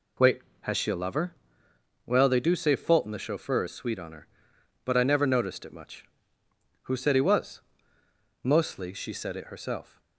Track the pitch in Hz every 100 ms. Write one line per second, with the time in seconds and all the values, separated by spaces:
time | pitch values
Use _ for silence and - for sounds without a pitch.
0 | _ _ 131 - _ _ - 101 - 90
1 | 90 117 175 _ _ _ _ _ _ _
2 | - 123 135 123 151 180 151 139 - 165
3 | - 107 - 101 - 127 90 - 120 101
4 | 85 80 - _ _ _ _ _ - 123
5 | 127 143 139 127 98 - 82 82 78 -
6 | - _ _ _ _ _ _ _ - 131
7 | 147 131 147 196 - - _ _ _ _
8 | _ _ _ _ 123 151 151 - 90 101
9 | - 98 101 92 - 98 - 104 - _
10 | _